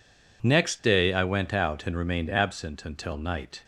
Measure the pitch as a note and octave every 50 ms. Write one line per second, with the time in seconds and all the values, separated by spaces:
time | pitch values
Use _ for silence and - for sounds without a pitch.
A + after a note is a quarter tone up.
0 | _ _ _ _ _ _ _ _ A2+ A#2 C#3 E3 F3 - - - - A#2 G2+ F#2
1 | F2+ F#2 F#2 F#2 F#2 F#2 G2 G2 F#2 F2 G#2 G2 F2+ D#2 D2+ D#2 - F#2+ F2 E2+
2 | F2 F2 F2 E2+ E2 E2 G2 G2+ G2+ F#2+ - - - D#2+ D2+ - - E2+ D#2 -
3 | - F2 D2 D2+ D#2 F2 F2 D2+ B1+ - - - _